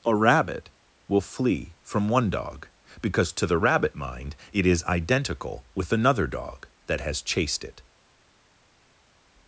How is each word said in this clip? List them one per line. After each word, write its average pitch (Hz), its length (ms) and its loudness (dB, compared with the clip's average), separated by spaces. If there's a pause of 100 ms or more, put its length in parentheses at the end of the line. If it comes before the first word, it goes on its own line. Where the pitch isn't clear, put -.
A 117 120 4
rabbit 110 560 2 (360)
will 98 140 4
flee 98 640 -2
from 104 260 0
one 117 220 4
dog 67 360 -6 (360)
because 101 300 0
to - 120 0
the 85 140 2
rabbit 127 360 2
mind 67 400 -10 (180)
it 95 120 0
is 87 200 4
identical 87 880 -2
with 92 160 -4
another 113 340 2
dog 62 440 -10 (180)
that 76 140 -2
has 73 200 -6
chased - 440 -4
it. - 180 -18 (1600)